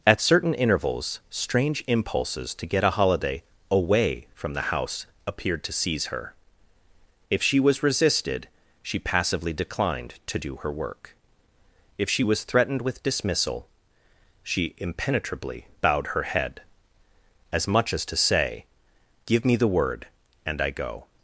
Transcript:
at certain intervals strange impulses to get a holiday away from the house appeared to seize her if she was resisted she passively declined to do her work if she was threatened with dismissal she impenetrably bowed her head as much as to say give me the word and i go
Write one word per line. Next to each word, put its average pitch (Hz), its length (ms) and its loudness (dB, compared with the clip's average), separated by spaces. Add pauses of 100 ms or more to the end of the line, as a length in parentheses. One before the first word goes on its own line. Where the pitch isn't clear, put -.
at 107 140 6
certain 170 360 2
intervals 78 640 0 (100)
strange 139 560 -2
impulses 76 680 -2
to - 100 -8
get 95 180 0
a 92 80 4
holiday 85 520 2 (260)
away 95 640 2
from 73 220 -8
the 69 160 -4
house 65 340 -4 (220)
appeared 85 380 -4
to - 60 -8
seize - 360 -2
her - 260 -8 (960)
if - 140 0
she - 160 2
was 135 240 4
resisted 139 640 2 (340)
she - 160 -6
passively 85 560 -2
declined 80 640 -2 (100)
to - 140 -4
do 69 200 -4
her 73 140 -6
work 71 460 -10 (800)
if 101 120 -2
she - 140 0
was 107 220 2
threatened 127 360 2
with 127 220 -6
dismissal 82 640 -2 (760)
she - 360 -2
impenetrably 78 880 -4 (140)
bowed 73 260 4
her 73 160 -2
head 67 380 -4 (880)
as 85 160 -2
much 107 240 2
as 80 140 -4
to - 100 -10
say 67 500 0 (600)
give 113 180 2
me 120 140 4
the 117 100 4
word 67 400 0 (380)
and 76 160 -2
i 71 80 0
go 64 400 -8 (140)